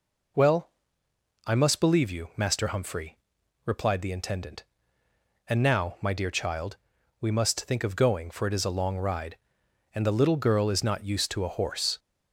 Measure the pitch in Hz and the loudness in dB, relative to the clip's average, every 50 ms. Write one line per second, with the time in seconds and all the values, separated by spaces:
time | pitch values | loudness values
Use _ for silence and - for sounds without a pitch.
0 | _ _ _ _ _ _ _ 139 135 147 156 170 - _ _ _ _ _ _ _ | _ _ _ _ _ _ _ 4 6 6 6 4 -2 _ _ _ _ _ _ _
1 | _ _ _ _ _ _ _ _ _ - 113 123 143 147 - - 165 165 165 170 | _ _ _ _ _ _ _ _ _ 0 2 4 4 2 4 4 4 4 4 4
2 | 135 101 90 82 82 - _ - 104 98 - - 110 104 - 101 92 - - 87 | 2 0 -2 -8 -8 -10 _ -2 0 0 0 0 -2 -2 -2 -4 -6 -6 -8 -8
3 | 80 80 _ _ _ _ _ _ _ _ _ _ _ - 113 - - 113 101 92 | -8 -8 _ _ _ _ _ _ _ _ _ _ _ -4 -4 0 0 0 0 0
4 | 95 95 92 90 - - 101 92 87 76 69 - - _ _ _ _ _ _ _ | -2 -4 -6 -6 -4 -6 -6 -6 -6 -10 -14 -18 -20 _ _ _ _ _ _ _
5 | _ _ _ _ _ _ _ _ _ - 117 117 123 139 127 101 87 90 - _ | _ _ _ _ _ _ _ _ _ -2 0 2 4 4 2 2 0 -4 -6 _
6 | - 98 98 95 95 92 - - - 90 82 80 85 - - _ _ _ _ _ | -4 -2 -2 -2 -4 -4 -4 -4 -4 -4 -4 -4 -6 -8 -10 _ _ _ _ _
7 | _ _ _ _ - 113 107 117 113 - - - - - 131 117 - 104 92 - | _ _ _ _ -4 0 0 2 0 0 -2 -4 -4 -4 -4 -2 -2 -4 2 2
8 | 131 123 104 82 82 85 - - 107 101 104 98 - 98 90 92 92 95 95 92 | 2 4 4 0 -4 -10 -6 -4 -2 -2 -2 -2 -2 -2 -2 0 -2 -2 -2 -2
9 | 92 98 92 82 80 82 - _ _ _ _ _ _ _ _ _ _ _ _ 107 | -2 -2 -4 -4 -8 -10 -14 _ _ _ _ _ _ _ _ _ _ _ _ 0
10 | 110 107 104 110 139 160 165 147 - 120 107 107 104 107 101 92 107 113 101 - | 0 0 2 4 4 2 2 2 2 2 4 4 2 2 0 0 0 0 -2 -2
11 | 101 101 101 101 - - - 104 92 87 - - 98 80 - - - - - - | -4 -4 -2 -2 -2 -4 -2 -4 -4 -4 -2 -2 -4 -4 -2 -4 -4 -4 -6 -6
12 | _ _ _ _ _ _ | _ _ _ _ _ _